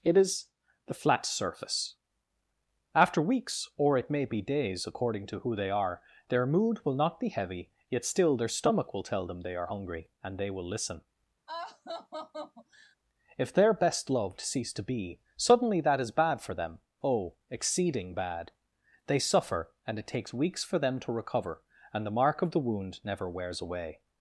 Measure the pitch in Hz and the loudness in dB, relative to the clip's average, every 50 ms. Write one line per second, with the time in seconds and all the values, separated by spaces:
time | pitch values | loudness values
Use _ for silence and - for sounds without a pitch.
0 | _ 175 170 196 190 185 - - - _ _ _ _ _ _ _ _ - - - | _ 6 6 6 6 6 2 -6 -8 _ _ _ _ _ _ _ _ -10 -10 -2
1 | - 147 127 - - - - - 101 87 - - - - - - - - - _ | 2 2 2 2 0 -6 -4 -2 -2 -4 -4 -6 -8 -4 -4 -4 -4 -6 -10 _
2 | _ _ _ _ _ _ _ _ _ _ _ _ _ _ _ _ _ _ _ 147 | _ _ _ _ _ _ _ _ _ _ _ _ _ _ _ _ _ _ _ 4
3 | 175 - - 175 151 185 262 247 - - - - - - _ - 143 147 143 127 | 4 6 6 2 2 4 2 0 0 -4 -8 -8 -8 -10 _ 2 4 4 4 4
4 | 113 - 147 147 135 123 120 107 98 127 139 147 135 98 95 90 - 101 - - | 2 0 -2 -2 0 0 -2 -4 -2 0 -2 0 0 -2 -2 -4 -6 -8 -4 -2
5 | 123 120 110 98 101 98 107 92 - 123 117 101 98 95 98 104 98 90 87 - | -2 -2 -2 -4 -6 -8 -8 -4 -2 -2 -2 0 0 0 0 0 0 -2 -4 -6
6 | _ - - - _ - 127 123 127 131 151 185 220 226 226 - - 151 131 135 | _ -20 -20 -20 _ -2 0 0 2 4 4 4 4 2 0 0 -2 -2 0 2
7 | 147 175 - - 254 220 - - 98 90 92 87 87 _ _ _ _ _ 127 120 | 0 0 0 -2 -6 -2 -2 -2 -4 -4 -6 -8 -10 _ _ _ _ _ -4 -2
8 | - - - - 180 160 139 113 117 110 - - - - 226 185 - - - 101 | -2 0 2 4 4 4 4 2 0 -2 -2 2 2 2 2 2 -2 -2 -6 -8
9 | 92 - 110 98 92 87 90 90 87 90 90 87 87 90 110 101 98 87 85 82 | -4 -2 -2 -2 -2 -4 -6 -6 -6 -4 -4 -4 -4 -4 -4 -6 -4 -6 -6 -6
10 | 80 _ _ _ - 95 95 92 98 101 95 95 87 87 - - - - 85 78 | -8 _ _ _ -10 -10 -6 -4 -4 -4 -4 -6 -6 -6 -4 -4 -4 -6 -8 -10
11 | _ _ _ _ _ _ _ _ _ - 320 339 349 403 - _ _ 359 339 - | _ _ _ _ _ _ _ _ _ -10 -10 -8 -10 -10 -14 _ _ -12 -12 -12
12 | - _ - 311 320 - _ 311 294 - _ 233 - _ _ - - _ _ _ | -12 _ -12 -12 -12 -10 _ -12 -12 -12 _ -20 -20 _ _ -20 -20 _ _ _
13 | _ _ _ _ _ _ - - - - - 180 202 226 208 - 180 170 - - | _ _ _ _ _ _ -4 -4 -4 0 4 6 6 6 6 4 2 2 2 0
14 | - - 135 123 104 92 87 - - - - 135 117 - - - 104 - 131 117 | -2 0 0 0 0 -2 -4 -8 -8 -4 -4 -2 -4 -4 -8 -8 -6 -4 -4 -4
15 | 95 87 87 _ _ _ _ - - - 240 240 247 226 202 170 147 151 143 135 | -4 -6 -10 _ _ _ _ -2 8 8 8 8 8 2 2 2 4 4 2 2
16 | 127 110 - - 160 165 143 107 - - - - 85 82 82 - _ _ _ _ | 0 0 2 2 2 2 2 -2 -4 -8 -4 -4 -4 -6 -6 -14 _ _ _ _
17 | - 139 127 110 92 82 - _ _ _ 127 113 - - - 185 180 175 139 113 | 0 0 2 2 0 -4 -8 _ _ _ -8 -4 -2 -2 0 2 2 2 0 -2
18 | 90 92 90 95 92 90 87 85 82 - _ _ _ _ _ _ _ _ _ _ | -4 -4 -4 -4 -4 -2 -4 -6 -8 -10 _ _ _ _ _ _ _ _ _ _
19 | _ - 139 135 - - - 185 - - 95 85 80 - _ _ _ - 110 107 | _ 0 0 0 2 4 4 2 4 2 -4 -4 -4 -6 _ _ _ -6 -6 -6
20 | - - - 123 104 - - 120 151 180 180 - - - - 165 143 127 131 123 | -6 -4 -6 -6 -6 -4 -2 -2 -2 -2 -2 -4 -4 -2 0 0 0 0 -2 -2
21 | - - 117 113 - - - 120 95 90 80 - _ _ _ - - - - 107 | -4 -4 -4 -4 -4 0 -2 -2 0 -2 -8 -8 _ _ _ -20 -20 -6 -6 -4
22 | 107 104 104 120 131 147 151 - 190 170 - 175 135 120 110 101 95 92 87 - | -4 0 2 4 4 4 4 2 -2 2 2 2 2 2 0 0 -4 -6 -10 -8
23 | - 107 98 - 98 90 87 92 90 90 85 - 92 85 90 87 85 80 78 _ | -6 -6 -4 -4 -4 -6 -4 -4 -6 -6 -6 -8 -6 -6 -6 -6 -6 -8 -10 _
24 | _ _ _ _ | _ _ _ _